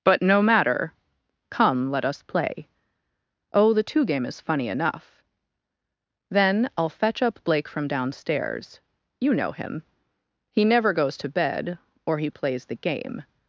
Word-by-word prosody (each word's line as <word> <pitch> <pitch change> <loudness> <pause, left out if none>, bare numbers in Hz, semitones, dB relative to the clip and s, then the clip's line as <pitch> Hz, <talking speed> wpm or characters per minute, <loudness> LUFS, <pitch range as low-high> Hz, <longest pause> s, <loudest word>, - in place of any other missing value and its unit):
"But 190 -2 +6
no 195 +2 +6
matter 215 - +4 0.6
come 130 0 +2
let 135 -1 -1
us 140 - -3
play." - - -3 0.8
"Oh, 215 +2 +6
the 215 0 +2
two 300 +4 +1
game 135 - -1
is - - -9
funny 140 -7 -2
enough." - - -4 1.1
"Then 200 +6 +3
I'll 165 -1 +1
fetch 220 - -1
up 240 -2 0
Blake 155 -3 +1
from 150 -1 -4
downstairs; 135 -2 -4 0.4
you 275 +3 +2
know - - -1
him. - - -9 0.7
He 215 - +3
never 220 -2 +5
goes 150 -3 0
to 145 - -6
bed, 175 +3 -2 0.3
or 160 -1 0
he 150 -1 -2
plays 130 -4 -4
the - - -8
game." - - -5
170 Hz, 150 wpm, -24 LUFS, 140-215 Hz, 1.1 s, But